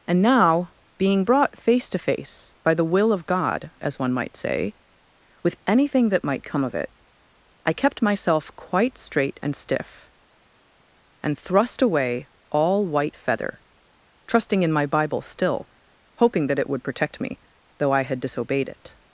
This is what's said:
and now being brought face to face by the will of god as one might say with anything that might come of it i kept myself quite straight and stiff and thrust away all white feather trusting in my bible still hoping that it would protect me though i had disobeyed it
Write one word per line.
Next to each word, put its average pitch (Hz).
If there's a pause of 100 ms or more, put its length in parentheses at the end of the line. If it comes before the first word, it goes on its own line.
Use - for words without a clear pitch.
and 180
now 180 (260)
being 196
brought 262
face 240
to 180
face - (100)
by 160
the 165
will 196
of 180
god 160
as -
one 127
might 127
say - (680)
with 175 (100)
anything 247
that 196
might 143
come 139
of 123
it 82 (760)
i 170
kept -
myself 190
quite 160
straight -
and 147
stiff - (1120)
and 147
thrust 196
away 135 (240)
all 185
white 147
feather - (640)
trusting 214
in 160
my 147
bible 151
still - (480)
hoping 196
that 139
it -
would 135
protect -
me - (400)
though 143
i 135
had 127
disobeyed 135
it - (180)